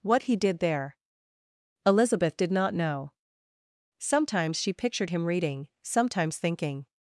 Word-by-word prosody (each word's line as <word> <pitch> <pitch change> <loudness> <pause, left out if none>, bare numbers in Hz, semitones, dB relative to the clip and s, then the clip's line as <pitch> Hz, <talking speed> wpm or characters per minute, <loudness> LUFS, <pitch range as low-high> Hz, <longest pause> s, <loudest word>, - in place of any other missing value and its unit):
What 235 +5 +3
he 250 - +2
did 195 -4 +1
there 145 -6 -1 0.9
Elizabeth 195 -5 +4
did 185 -1 0
not 190 0 +2
know. 145 -4 -3 0.9
Sometimes 185 - +1
she 195 - 0
pictured 215 -3 -2
him 170 -1 -2
reading, 160 -5 -2
sometimes 205 -10 0
thinking. 160 -5 -3
175 Hz, 130 wpm, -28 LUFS, 160-210 Hz, 0.9 s, Elizabeth